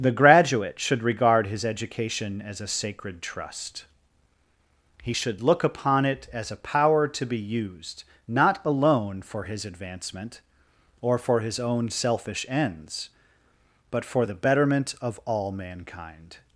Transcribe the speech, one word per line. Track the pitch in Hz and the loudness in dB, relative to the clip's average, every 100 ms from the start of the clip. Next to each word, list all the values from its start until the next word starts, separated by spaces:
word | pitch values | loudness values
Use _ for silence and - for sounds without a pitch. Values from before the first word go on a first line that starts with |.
The | 131 | 2
graduate | 113 143 165 143 127 95 - | 8 10 10 8 0 -2 -6
should | - 127 | -2 0
regard | 117 107 120 113 | 0 4 6 6
his | 98 110 | 4 -4
education | 117 107 113 - 113 - 104 101 | -4 -4 -8 -6 -6 -4 -6 -8
as | 104 101 | -10 -10
a | 104 | -6
sacred | - 107 101 101 87 | -6 -6 -8 -12 -10
trust. | - - 76 - - - - _ _ _ _ _ _ _ _ _ _ _ | -10 -10 -10 -10 -12 -14 -20 _ _ _ _ _ _ _ _ _ _ _
He | 120 | -6
should | 120 123 95 | -4 -4 0
look | 123 - | 2 4
upon | 160 - 139 135 139 | 2 0 0 2 2
it | 135 - | -2 -8
as | 120 107 | -10 -10
a | 101 | -12
power | - 147 151 151 147 | -2 2 4 4 2
to | - 123 | -4 -4
be | 120 | -4
used, | 104 117 104 87 80 - - _ - | -4 -4 -4 -10 -18 -18 -20 _ -4
not | 120 170 190 | 2 4 2
alone | 160 143 147 135 101 98 | -2 2 4 4 0 -8
for | - 110 | -10 -10
his | 98 107 101 | -8 -8 -10
advancement, | 87 92 92 - 92 113 - _ _ _ _ _ _ | -10 -12 -10 -12 -10 -12 -14 _ _ _ _ _ _
or | 120 123 | 0 0
for | - 117 | 2 2
his | 110 104 | 0 -4
own | 120 120 117 | -2 0 -2
selfish | - 123 117 - 101 - | -2 0 -2 -2 -8 -4
ends, | 135 135 80 78 - - _ _ _ _ _ _ _ _ | -2 -2 -6 -14 -14 -14 _ _ _ _ _ _ _ _
but | 120 | -6
for | - 131 | -2 0
the | 113 | 0
betterment | 92 131 139 143 139 135 - | 0 2 4 4 2 -2 -6
of | 123 104 | -8 -6
all | - 110 98 | -4 -4 -4
mankind. | 98 90 90 87 90 82 80 82 - _ | -8 -10 -12 -14 -14 -16 -18 -20 -20 _